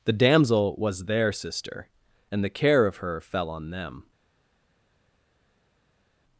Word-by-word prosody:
The 115 - +2
damsel 120 -4 +5
was 100 -4 -4
their 110 +1 +1
sister, 85 -4 -9 0.4
and 100 0 -2
the - - -3
care 145 +4 +4
of 100 - -3
her 85 -3 -6
fell 90 0 -5
on 80 0 -11
them. 90 -2 -11
100 Hz, 120 wpm, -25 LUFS, 90-115 Hz, 0.4 s, damsel